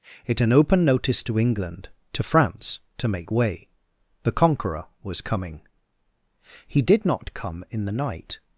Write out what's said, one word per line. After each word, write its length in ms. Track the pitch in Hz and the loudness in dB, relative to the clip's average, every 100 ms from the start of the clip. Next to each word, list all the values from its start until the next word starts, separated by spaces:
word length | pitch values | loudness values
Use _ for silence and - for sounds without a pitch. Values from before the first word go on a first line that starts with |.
| - - | -20 -14
It 160 | - 117 | -4 0
an 100 | 113 | 6
open 340 | 127 156 190 | 6 6 4
notice 380 | 160 127 - - | 4 2 0 -2
to 160 | - 110 | 0 0
England, 500 | 120 107 90 87 - - _ | 0 0 -4 -8 -16 -20 _
to 100 | - | -6
France, 560 | - 160 110 - - - _ - | 2 4 2 -2 -8 -8 _ -6
to 100 | 117 | -4
make 260 | 95 82 | -4 -2
way. 380 | 110 113 82 _ _ _ _ _ _ | -2 0 -4 _ _ _ _ _ _
The 80 | 117 | -4
conqueror 560 | - 165 147 95 78 - _ | 2 2 2 -4 -6 -12 _
was 180 | 98 87 | -8 -8
coming. 400 | - 104 90 78 _ _ _ _ _ _ _ _ _ - _ | -4 -6 -6 -12 _ _ _ _ _ _ _ _ _ -20 _
He 140 | 147 | -2
did 240 | 120 220 | 2 2
not 280 | 190 123 - | 2 -4 -6
come 300 | - 95 85 - | -10 -10 -10 -10
in 140 | 110 | -6
the 60 | 101 | -4
night. 480 | 110 143 82 - - _ | -4 -6 -8 -10 -12 _